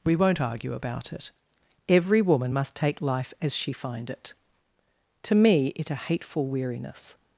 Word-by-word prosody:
"We 165 +1 +3
won't 185 -2 +3
argue 115 -3 -4
about - - -7
it. - - -11 0.6
Every 185 +4 +5
woman 135 - +2
must 135 0 -2
take 145 0 -1
life 130 -2 -3
as 150 -3 +2
she 140 - -1
find 120 -2 -9
it. 130 - -10 0.9
To 215 - +2
me 195 -11 +6
it 160 -1 -6
a - - -2
hateful 155 +1 -3
weariness. 130 -2 -6
145 Hz, 165 wpm, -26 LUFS, 130-170 Hz, 0.9 s, me